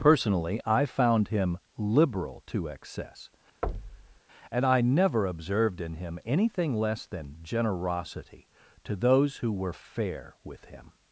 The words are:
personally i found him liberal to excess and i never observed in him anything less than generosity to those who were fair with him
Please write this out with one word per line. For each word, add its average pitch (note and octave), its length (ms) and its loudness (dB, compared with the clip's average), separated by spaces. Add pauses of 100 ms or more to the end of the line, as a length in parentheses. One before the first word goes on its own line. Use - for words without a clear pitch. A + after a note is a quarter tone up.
personally G2+ 640 4
i A#2 220 2
found A#2 400 2
him F#2 320 0 (180)
liberal G#2 720 2
to F2+ 200 -4
excess - 640 -10 (1200)
and B2 140 0
i C3 160 4
never B2 460 4
observed F#2 520 0
in E2 180 -6
him E2 280 -6
anything E3+ 480 0
less G#2+ 320 -2
than D2+ 380 -10
generosity F2 1040 -4 (360)
to G#2 120 -4
those C3 460 4
who A#2 100 0
were F#2+ 200 -2
fair D#2 720 -6
with - 220 -12
him C2 260 -18 (200)